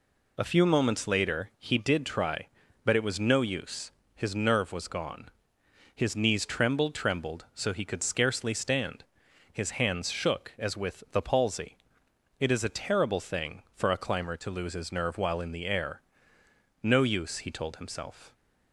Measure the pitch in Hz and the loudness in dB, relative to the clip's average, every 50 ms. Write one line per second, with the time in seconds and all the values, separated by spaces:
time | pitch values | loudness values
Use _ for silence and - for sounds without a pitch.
0 | _ _ _ _ _ _ _ - - - - 170 175 180 160 147 135 120 110 - | _ _ _ _ _ _ _ -4 -4 2 4 6 6 8 6 6 6 4 2 0
1 | - 107 98 95 98 87 80 78 92 - _ _ - - 127 113 110 135 147 160 | 0 2 4 4 4 2 0 -2 -4 -8 _ _ -2 0 0 2 4 4 2 2
2 | 135 - - - 92 80 78 82 - _ _ _ _ _ _ _ _ 113 110 113 | 2 -2 -2 0 0 0 -2 -4 -8 _ _ _ _ _ _ _ _ 4 4 4
3 | 110 104 87 95 107 117 131 135 127 104 95 85 - - - - - - _ _ | 2 0 -2 0 4 4 4 4 4 0 -2 -6 -6 -8 -12 -12 -12 -14 _ _
4 | _ _ _ - - 107 95 107 107 113 117 107 95 - 92 87 - - - 90 | _ _ _ -4 -4 -4 -2 0 2 4 4 2 2 -2 -6 -10 -8 -6 -6 -6
5 | 80 73 - - - - _ _ _ _ _ _ _ _ _ _ - - _ - | -6 -6 -10 -12 -16 -20 _ _ _ _ _ _ _ _ _ _ -20 -20 _ -2
6 | 127 107 - 107 110 113 107 101 - - - - 120 120 139 143 151 151 147 - | -2 0 0 4 4 4 4 4 0 -4 0 2 2 2 4 2 0 0 -2 -2
7 | - 110 92 87 80 78 80 87 - _ _ - - 110 92 - 98 - - 85 | 0 0 0 0 -4 -6 -8 -8 -12 _ _ -4 -4 -4 -2 -2 -4 -6 -4 -4
8 | - - - - 123 131 127 - - 117 110 - - - 131 139 113 82 73 - | -4 -4 2 2 2 2 2 -2 -4 -4 -4 -4 -2 -2 0 0 -2 -6 -8 -14
9 | - _ _ _ _ _ _ _ _ _ _ - 104 - - - 127 104 92 87 | -20 _ _ _ _ _ _ _ _ _ _ -4 -4 -4 0 0 0 2 2 -2
10 | 87 - - - - 165 117 - _ - - - 110 104 - 104 98 90 - - | -4 -4 -6 -2 0 0 0 -2 _ -16 -10 -6 -4 -4 -4 -2 -4 -4 -6 -8
11 | - _ - 104 - - - 131 127 107 92 - 76 - - _ _ _ _ _ | -20 _ -2 -2 0 2 2 2 2 2 -2 -6 -10 -10 -14 _ _ _ _ _
12 | _ _ _ _ _ _ _ _ 135 127 127 117 113 107 - - - - 202 202 | _ _ _ _ _ _ _ _ 0 2 2 2 0 -4 -4 -6 -2 0 2 2
13 | 165 113 98 90 - - 98 87 78 73 - 92 _ _ _ - - 98 92 - | 2 2 0 -2 -2 -4 -6 -4 -4 -6 -10 -14 _ _ _ 0 2 2 2 2
14 | - - 101 90 87 87 85 - - 104 92 90 87 87 85 87 82 - 92 87 | 0 -2 -2 -2 -2 -4 -6 -6 -6 -6 -6 -4 -4 -4 -6 -6 -8 -4 -4 -2
15 | 85 85 85 - 98 85 85 87 87 82 82 85 87 92 101 92 80 69 73 - | -2 -2 -2 -2 -2 0 0 -2 -4 -6 -6 -6 -4 -2 -2 -2 -2 -4 -8 -12
16 | _ _ _ _ _ _ _ _ _ _ _ _ _ _ _ _ - 110 123 131 | _ _ _ _ _ _ _ _ _ _ _ _ _ _ _ _ 2 4 4 4
17 | 135 120 107 92 82 - - - - 95 - - 80 80 78 - 87 - - - | 4 4 2 0 -2 -4 -8 -8 -8 -10 -6 -6 -8 -8 -8 -10 -12 -10 -10 -10
18 | 76 - - - - - _ _ _ _ _ _ _ _ | -10 -10 -14 -18 -20 -20 _ _ _ _ _ _ _ _